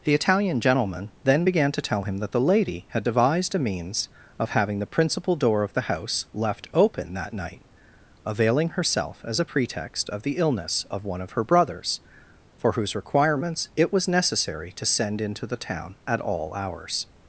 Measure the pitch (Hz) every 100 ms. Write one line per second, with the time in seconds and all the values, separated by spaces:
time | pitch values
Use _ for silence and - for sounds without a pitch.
0 | - 147 - 190 202 135 127 131 101 85
1 | 104 - 135 143 180 175 143 - - 107
2 | 98 95 104 120 139 208 139 87 - 135
3 | 113 117 123 165 185 185 120 92 85 104
4 | - - - - 113 123 104 101 101 -
5 | 160 - 180 165 127 107 104 - - 82
6 | 113 - - 104 110 101 - - 214 -
7 | 85 92 - 107 85 - - - - -
8 | - - - 107 110 127 165 170 170 -
9 | 76 - - 117 170 143 123 - 71 -
10 | - 104 143 139 160 113 82 - - 101
11 | 104 90 92 - 110 175 147 85 - -
12 | - - - - - _ 117 113 104 104
13 | - 139 156 147 170 160 - - 165 196
14 | 180 180 180 107 - 78 85 - 113 -
15 | 107 104 104 104 110 120 - 87 85 98
16 | - 117 - 87 78 101 95 82 80 -
17 | - -